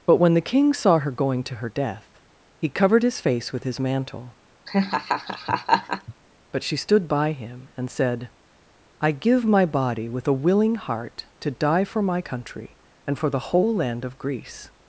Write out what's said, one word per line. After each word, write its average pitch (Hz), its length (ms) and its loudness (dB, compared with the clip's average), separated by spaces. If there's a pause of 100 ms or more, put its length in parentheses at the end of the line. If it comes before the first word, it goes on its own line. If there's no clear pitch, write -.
But 165 120 6
when 170 160 6
the 170 80 4
king 285 320 2
saw 175 260 4
her 139 120 -2
going 131 340 0
to 131 100 -8
her 113 140 -6
death 110 420 -6 (480)
he - 120 -2
covered 208 340 4
his 240 180 0
face 123 320 -2
with 127 100 -6
his 127 160 -4
mantle; 131 580 -4 (2250)
but 131 100 -2
she - 140 -4
stood 185 340 2
by 151 240 0
him, 123 420 -12
and 127 160 -6
said, 123 380 -2 (720)
"I 156 100 2
give 226 340 2
my 202 200 6
body 127 420 -2
with 123 220 -4
a 135 100 2
willing 208 360 2
heart 120 500 -8 (160)
to 147 100 -4
die 156 320 2
for 208 180 -2
my 180 200 0
country - 580 -10 (300)
and 143 100 -2
for 147 140 0
the 127 180 -4
whole 214 260 2
land 120 300 -2
of 131 140 -10
Greece. - 500 -8 (200)